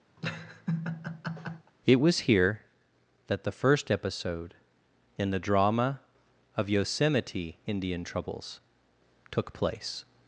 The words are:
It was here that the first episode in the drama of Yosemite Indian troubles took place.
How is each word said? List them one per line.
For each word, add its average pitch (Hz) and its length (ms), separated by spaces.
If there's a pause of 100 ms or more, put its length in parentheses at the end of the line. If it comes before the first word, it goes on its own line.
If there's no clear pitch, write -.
(1900)
It 127 140
was 165 200
here 101 400 (680)
that 101 160
the 101 80
first - 380
episode 92 640 (640)
in 101 140
the 95 80
drama 107 600 (560)
of 101 140
Yosemite 104 960
Indian 90 380
troubles - 560 (680)
took - 220
place. - 540 (220)